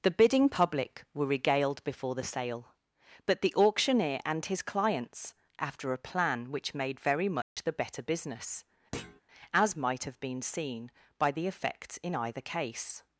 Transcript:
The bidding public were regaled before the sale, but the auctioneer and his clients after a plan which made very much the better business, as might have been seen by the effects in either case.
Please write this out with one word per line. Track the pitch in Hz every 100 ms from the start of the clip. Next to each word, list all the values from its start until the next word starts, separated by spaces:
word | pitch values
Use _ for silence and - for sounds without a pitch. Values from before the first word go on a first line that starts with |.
The | 190
bidding | 170 226 262 269
public | - 175 143 - - -
were | 143 139
regaled | 139 143 143 143 143
before | - - 131
the | 127
sale, | 127 135 123 120 120 _ _ _ - - -
but | 185
the | 196
auctioneer | - 208 208 - 247 160 135
and | 156 160
his | - 190
clients | - 202 214 151 117 - - _ _ -
after | 147 - 135
a | 127
plan | - 180 170 120 123
which | 143 -
made | 143 135 135
very | 147 143 196
much | 147 - -
the | -
better | - 120 -
business, | 135 165 156 117 - - _ _ _ - - - _ - -
as | 175 214 185
might | 127 127
have | 143 -
been | 131 127
seen | - - 147 117 120 _ _ _
by | 143
the | 143 180
effects | - 127 - - -
in | 175
either | 156 117 123
case. | - 170 127 113 - - _